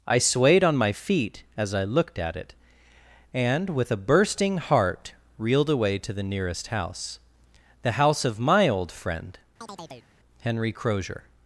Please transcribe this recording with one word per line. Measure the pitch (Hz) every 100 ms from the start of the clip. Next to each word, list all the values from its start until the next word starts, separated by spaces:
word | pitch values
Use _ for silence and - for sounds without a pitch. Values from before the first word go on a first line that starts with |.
| -
I | 123
swayed | - 127 131 185
on | 180 143
my | 107
feet | 104 - 190 107 - _
as | - 104
I | 101
looked | 98 139 160 -
at | 82
it, | 80 - _ _ _ _ - - - _
and | 127 123 143 190
with | 139 120
a | 104
bursting | 98 160 208 - 196 190
heart | - 135 92 85 - - _ -
reeled | 110 135 151
away | 143 104 98
to | -
the | 101
nearest | 98 98 92 85 -
house, | 110 87 92 - - _ _ _ _ _ _
the | 123
house | 107 147 151
of | 131 107
my | 131 196 180
old | 98 87
friend, | - 95 82 90 - _ _ 226 196 160 127 _ _ _ _
Henry | 120 113 113
Crozier. | - 120 101 90 - _ _